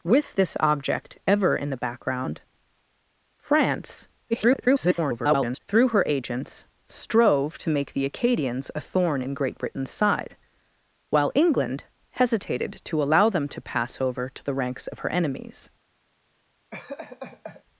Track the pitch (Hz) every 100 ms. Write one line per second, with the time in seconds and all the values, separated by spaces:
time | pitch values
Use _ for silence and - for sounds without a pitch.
0 | 170 262 - - 185 - 151 147 143 139
1 | - - - 208 180 139 147 131 123 123
2 | - 127 131 156 _ _ _ _ _ _
3 | _ _ _ _ - 302 180 131 - -
4 | - _ _ 226 226 269 - 269 175 -
5 | 151 117 - 139 120 127 - 214 254 220
6 | - 143 - 123 - - - _ _ -
7 | - 220 233 143 143 - 170 151 143 139
8 | 135 - 240 220 131 123 - 151 - 185
9 | 175 139 127 139 135 - - 135 135 -
10 | 208 156 - - _ _ _ _ _ _
11 | _ 151 147 - 339 202 127 135 - _
12 | _ - 247 208 - 123 - - - 156
13 | 143 160 220 190 143 - - 131 117 -
14 | 131 123 127 - - 135 123 127 - -
15 | - 180 156 131 - - - _ _ _
16 | _ _ _ _ _ _ _ - - 277
17 | - 247 - - 220 - _